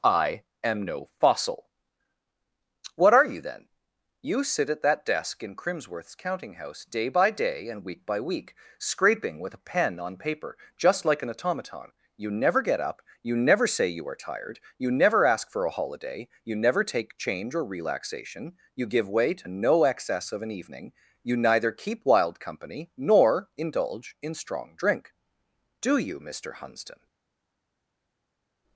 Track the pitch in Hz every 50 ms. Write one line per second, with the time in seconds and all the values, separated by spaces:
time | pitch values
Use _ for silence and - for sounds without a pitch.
0 | - 120 95 85 78 76 82 101 _ _ _ _ - 117 110 107 101 90 76 71
1 | 73 _ _ _ - 139 117 - - - - - _ _ _ _ _ _ _ _
2 | _ _ _ _ _ _ _ _ _ _ _ _ _ _ _ _ - - _ -
3 | 175 202 233 254 302 233 107 - 69 73 58 50 - _ _ _ _ _ _ _
4 | _ _ _ _ - 139 196 262 277 - - - 139 127 151 151 - 143 151 -
5 | _ - 98 80 82 - - _ 113 101 98 - - 175 180 160 - 95 90 85
6 | 82 - - - - 185 190 180 156 107 85 82 78 71 78 - - _ - 113
7 | 113 131 - 180 190 214 208 - 123 92 69 73 92 117 113 104 87 92 85 _
8 | _ - 104 104 123 165 190 113 - - _ - - - - _ - - - -
9 | 185 202 220 214 - 95 78 78 87 95 - - _ - - 180 165 117 87 87
10 | 87 90 95 92 - 156 156 - - - - _ - - _ _ - 170 202 -
11 | - 160 147 - 135 120 113 - - 180 165 131 - - - 69 - - _ _
12 | _ _ _ - 104 107 101 107 127 156 185 262 233 202 127 82 71 76 - -
13 | _ - - _ - 117 120 120 120 139 185 208 - - - - 104 90 85 82
14 | 73 71 67 - - - 67 53 - - 117 - _ - _ _ 127 123 127 135
15 | 170 214 226 208 165 131 113 - - _ - 104 92 80 - - 82 69 71 -
16 | - - 65 90 120 _ _ _ _ 113 110 107 113 120 135 190 208 - - 120
17 | 110 _ - - - 123 98 90 101 120 143 170 147 101 95 87 82 78 69 67
18 | - - - 64 - - - 98 117 170 180 _ _ _ _ - 127 104 110 117
19 | 104 98 101 110 120 147 185 - - 90 92 95 107 127 156 170 156 139 120 -
20 | - - 98 90 - - 117 101 110 110 107 92 80 - 69 65 82 - _ _
21 | _ _ _ _ _ 120 123 120 117 113 113 113 107 113 107 - - 208 233 226
22 | _ 135 117 101 87 85 85 - - - 78 - - 76 87 139 165 _ _ -
23 | 131 170 220 190 131 110 127 180 208 _ _ - 160 165 - - 85 - 92 117
24 | - - - _ - 156 165 - - - 92 65 62 65 82 85 170 202 160 98
25 | _ - _ _ _ _ _ _ _ _ _ _ _ _ _ _ - 254 294 269
26 | 156 98 80 - 76 73 71 - - 71 - - - - 52 - - - - _
27 | _ _ _ _ _ _ _ _ _ _ _ _ _ _ _ _ _ _ _ _
28 | _ _ _ _ _ _ _ _ _ _ _ _ _ _ _